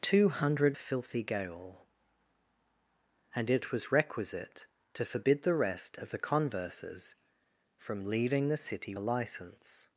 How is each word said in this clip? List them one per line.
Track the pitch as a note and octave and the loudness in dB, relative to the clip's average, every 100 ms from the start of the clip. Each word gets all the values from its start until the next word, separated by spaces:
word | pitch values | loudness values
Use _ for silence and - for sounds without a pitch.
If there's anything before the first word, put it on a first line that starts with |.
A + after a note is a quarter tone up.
Two | - G3 G3+ | 6 6 6
hundred | D3 D3 D3 C#3+ | 4 2 6 4
filthy | C#3 - C3 - A#2+ | 4 -4 -4 -2 -6
gaol | G#2+ G#2+ F#2 E2+ F#2 G2 _ _ _ _ _ _ _ _ _ _ _ _ _ _ _ - | -2 -4 -4 -8 -12 -16 _ _ _ _ _ _ _ _ _ _ _ _ _ _ _ -4
and | A2+ | 2
it | B2+ - | 2 2
was | A#2 - | -4 2
requisite | C#3 D#3 - G2 F2+ - - - _ _ | 2 2 -4 -4 -6 -8 -14 -20 _ _
to | - A#2+ | -6 -4
forbid | A2+ C3+ C#3+ | 2 4 4
the | F3+ | 4
rest | E3 G#2 F2+ - - | 2 2 0 -10 -12
of | - | -8
the | G#2+ | -6
Converses | - D3+ D3 G2+ F2+ - F2+ F2 - - _ _ _ _ _ _ | 0 2 2 -2 -4 -8 -10 -12 -14 -16 _ _ _ _ _ _
from | - G#2 G2 | -8 -6 -2
leaving | A2 B2 C#3 C#3+ | 0 2 2 2
the | D3+ | -2
city | - F#2+ - | -4 -6 -6
a | G2 | -4
license. | G#2 B2 A2+ - F2+ - - - - | -2 -2 -4 -8 -14 -16 -18 -16 -20